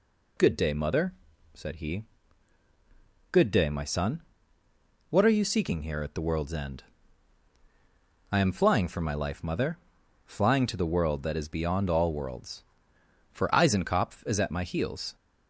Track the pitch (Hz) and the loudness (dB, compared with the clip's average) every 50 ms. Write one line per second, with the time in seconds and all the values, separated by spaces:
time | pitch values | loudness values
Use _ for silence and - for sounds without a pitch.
0 | _ _ _ _ _ _ _ - 185 143 78 - 92 76 73 76 76 78 98 147 | _ _ _ _ _ _ _ 2 4 4 4 2 0 0 2 0 0 0 2 0
1 | 180 185 - - - - _ _ - - - - - 78 73 76 80 76 82 101 | 0 -2 -6 -12 -20 -20 _ _ -20 -20 -20 -10 -10 -10 -8 -6 -6 -6 -6 -6
2 | 110 _ _ _ _ _ _ _ _ _ _ _ _ _ _ _ _ _ - - | -8 _ _ _ _ _ _ _ _ _ _ _ _ _ _ _ _ _ -20 -20
3 | - _ _ _ _ _ - 185 170 107 92 101 82 73 73 71 73 - - 90 | -20 _ _ _ _ _ 4 4 4 6 4 2 2 2 0 -4 -4 -4 -2 -2
4 | 87 107 147 165 - _ _ _ _ _ _ _ _ _ _ _ _ _ _ _ | 0 0 -2 -4 -10 _ _ _ _ _ _ _ _ _ _ _ _ _ _ _
5 | _ _ - 180 208 226 220 208 202 - - 226 196 - 90 80 76 78 76 76 | _ _ 2 4 4 4 4 2 0 0 0 -2 0 0 -4 -4 -4 -4 -4 -4
6 | 76 73 _ - 80 82 80 78 76 69 80 76 71 69 67 - - - _ _ | -4 -4 _ -4 -2 0 0 0 -2 -2 -4 -6 -6 -8 -10 -12 -16 -20 _ _
7 | _ _ _ _ _ _ _ _ _ _ _ _ - _ _ _ _ _ _ _ | _ _ _ _ _ _ _ _ _ _ _ _ -20 _ _ _ _ _ _ _
8 | _ _ _ _ _ _ 104 101 98 92 90 - - - 185 120 90 82 - - | _ _ _ _ _ _ 0 2 2 2 2 2 2 4 4 4 0 0 -2 -4
9 | 82 78 73 73 73 73 71 - - 82 80 95 127 156 170 - _ _ _ _ | -4 -2 -2 -2 -4 -4 -6 -6 -6 -4 -2 0 -2 -2 -2 -8 _ _ _ _
10 | _ _ _ _ _ - - - 101 113 135 139 127 113 - 90 90 80 82 87 | _ _ _ _ _ -20 -4 0 2 2 4 2 0 -2 0 -2 -2 0 2 2
11 | 85 78 76 73 69 78 76 80 73 76 - 80 82 85 92 95 98 90 82 82 | 2 2 0 -2 -2 -4 -4 -4 -4 -4 -4 -2 -2 0 0 0 0 2 2 2
12 | 85 85 76 73 69 64 64 60 - - - - _ _ _ _ _ _ _ _ | 2 0 -2 -4 -6 -6 -8 -10 -12 -14 -16 -16 _ _ _ _ _ _ _ _
13 | _ _ _ _ _ _ _ - 95 85 - - 175 147 107 95 82 - - 90 | _ _ _ _ _ _ _ -4 0 2 4 4 4 4 4 2 0 0 0 0
14 | 101 - - - - - 110 101 98 - 76 87 90 - - 170 117 - - - | 0 -2 -6 -12 -6 -4 -2 -2 -2 -2 -2 -4 -4 -4 -2 -4 -4 -4 -4 -10
15 | - - - _ _ _ _ _ _ | -10 -12 -14 _ _ _ _ _ _